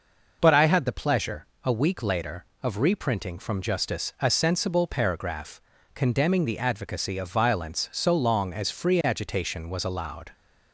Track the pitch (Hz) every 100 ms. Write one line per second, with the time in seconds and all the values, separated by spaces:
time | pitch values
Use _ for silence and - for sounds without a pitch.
0 | _ _ _ _ 165 147 151 175 123 -
1 | 147 123 - 76 - _ 131 113 151 185
2 | 107 92 76 85 - _ 131 101 143 208
3 | - 104 95 87 - 98 92 95 - 87
4 | - _ 123 - 165 175 - 175 175 -
5 | 107 85 90 78 73 - _ _ _ -
6 | 131 123 160 185 139 107 127 110 - 90
7 | - 95 92 113 120 101 80 - - -
8 | 175 170 117 110 95 87 101 - 175 185
9 | 143 107 - 98 85 87 82 90 95 90
10 | 80 76 78 - _ _ _